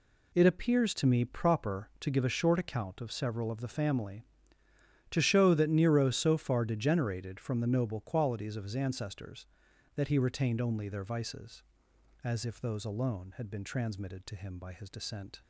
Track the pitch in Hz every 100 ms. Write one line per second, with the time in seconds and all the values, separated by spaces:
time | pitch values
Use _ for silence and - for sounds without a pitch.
0 | _ _ _ 175 175 - - 247 226 -
1 | 131 123 123 - 170 165 107 98 - _
2 | - 135 127 - 165 170 - 123 95 -
3 | 113 - 127 113 113 113 117 - 151 131
4 | 101 101 - _ _ _ _ _ _ _
5 | _ 170 - 196 190 156 156 160 165 147
6 | 135 - 160 156 - 123 113 110 123 170
7 | 117 92 95 92 - 123 117 127 117 107
8 | - 160 147 117 107 107 98 123 135 127
9 | 101 - - 139 - _ _ _ _ -
10 | 139 143 127 - 131 117 120 110 104 101
11 | 98 117 113 - - - _ _ _ _
12 | _ _ 123 117 117 - 120 107 107 104
13 | 131 101 92 - 110 104 98 131 113 98
14 | 95 92 - 95 98 92 90 90 101 101
15 | - 107 98 -